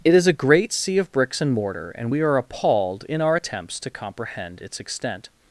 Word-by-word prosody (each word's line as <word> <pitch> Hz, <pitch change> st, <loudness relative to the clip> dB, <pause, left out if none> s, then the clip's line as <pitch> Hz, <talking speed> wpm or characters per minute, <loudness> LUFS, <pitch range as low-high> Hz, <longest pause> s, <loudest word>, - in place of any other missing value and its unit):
It 165 Hz, +3 st, +7 dB
is 180 Hz, 0 st, +7 dB
a 185 Hz, -, +7 dB
great 150 Hz, -, +4 dB
sea 190 Hz, 0 st, 0 dB
of 195 Hz, -3 st, +1 dB
bricks 130 Hz, +4 st, 0 dB
and 145 Hz, -4 st, +2 dB
mortar, 95 Hz, -7 st, -4 dB
and 115 Hz, 0 st, -6 dB
we 145 Hz, +4 st, 0 dB
are 145 Hz, -3 st, +3 dB
appalled 100 Hz, -5 st, 0 dB
in 155 Hz, +1 st, -2 dB
our 160 Hz, +1 st, +3 dB
attempts 90 Hz, -, -4 dB
to -, -, -8 dB
comprehend 90 Hz, +1 st, -10 dB
its -, -, -10 dB
extent. -, -, -7 dB
140 Hz, 220 wpm, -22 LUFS, 100-165 Hz, -, It